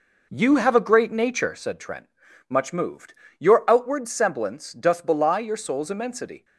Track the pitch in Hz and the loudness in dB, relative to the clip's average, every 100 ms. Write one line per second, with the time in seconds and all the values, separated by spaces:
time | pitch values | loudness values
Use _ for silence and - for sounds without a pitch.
0 | _ _ _ 120 240 285 190 233 180 226 | _ _ _ -2 2 4 4 2 4 4
1 | 233 220 247 247 85 - - - - 71 | 4 -2 -2 -2 -4 -4 -10 -10 -12 -14
2 | _ _ _ - _ 131 135 175 117 71 | _ _ _ -20 _ -2 -2 -6 -6 -8
3 | - _ - _ 156 226 - 240 247 285 | -20 _ -20 _ 4 4 6 2 2 -8
4 | 233 - 208 131 104 104 - - 165 170 | -6 -2 -2 -2 -6 -8 -18 -2 -2 0
5 | - 151 151 190 226 214 - 135 151 196 | -2 0 2 0 -4 -8 -6 -6 -6 -8
6 | 247 240 107 76 _ | -8 -10 -14 -14 _